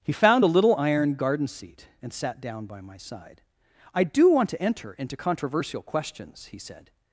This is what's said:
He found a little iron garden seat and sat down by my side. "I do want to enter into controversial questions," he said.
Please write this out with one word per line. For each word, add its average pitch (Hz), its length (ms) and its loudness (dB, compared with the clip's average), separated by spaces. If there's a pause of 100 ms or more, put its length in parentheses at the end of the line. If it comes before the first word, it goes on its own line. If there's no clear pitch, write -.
He - 80 -2
found 220 320 6
a 196 60 6
little 190 300 4
iron 147 360 0
garden 139 340 -2
seat - 400 -18 (120)
and 117 120 -12
sat 131 280 -8
down 110 260 -10
by 101 140 -14
my 95 160 -18
side. - 460 -18 (520)
"I 185 100 4
do 294 260 6
want 269 200 4
to - 120 -6
enter 185 300 -4
into 135 240 -8
controversial 151 680 -4
questions," - 640 -8
he 101 120 -18
said. 76 320 -18 (220)